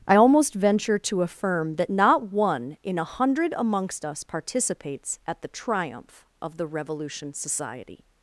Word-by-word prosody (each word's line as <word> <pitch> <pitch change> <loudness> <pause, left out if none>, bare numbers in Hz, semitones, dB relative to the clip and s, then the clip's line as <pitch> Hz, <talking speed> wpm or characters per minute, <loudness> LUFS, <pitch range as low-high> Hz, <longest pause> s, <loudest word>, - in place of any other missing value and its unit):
I 195 - +8
almost 275 +7 +8
venture 205 +2 +3
to 195 -1 -1
affirm 170 -3 -2
that 180 +3 -1
not 210 +4 +5
one 160 - 0
in 185 -3 -4
a 160 - -1
hundred 270 - 0
amongst 195 -8 -2
us 150 0 -6
participates 165 - -3
at - - -7
the - - -9
"triumph" - - -5 0.2
of 165 0 -9
the 170 -2 -4
Revolution 150 -2 -7
Society. - - -5
190 Hz, 155 wpm, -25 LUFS, 155-215 Hz, 0.2 s, I